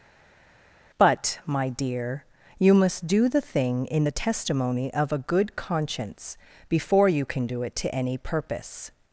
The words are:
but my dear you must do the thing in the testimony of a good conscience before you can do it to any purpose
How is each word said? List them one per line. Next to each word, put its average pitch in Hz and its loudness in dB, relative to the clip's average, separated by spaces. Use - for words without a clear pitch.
but - 4
my 139 -2
dear 123 -6
you 190 8
must 185 2
do 214 2
the 277 2
thing 127 -2
in 156 0
the 147 2
testimony 131 -2
of 147 -2
a 147 -2
good 180 -2
conscience - -6
before 196 4
you 147 0
can 123 -4
do 123 -6
it 117 -8
to - -4
any 127 -2
purpose - -8